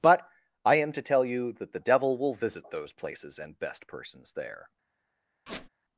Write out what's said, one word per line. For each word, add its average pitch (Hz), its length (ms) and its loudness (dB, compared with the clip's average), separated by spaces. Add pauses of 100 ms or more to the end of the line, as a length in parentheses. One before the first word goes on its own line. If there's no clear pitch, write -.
But, 175 260 6 (380)
I 131 100 8
am 151 180 0
to 143 80 -6
tell 131 220 2
you 123 300 -4
that 101 180 -12
the - 80 -8
Devil 135 380 2
will 135 160 -2
visit 107 380 -6
those 76 220 -8
Places 73 460 -12
and 76 200 -14
best - 280 -8
Persons - 460 -14
there. 52 380 -12 (1300)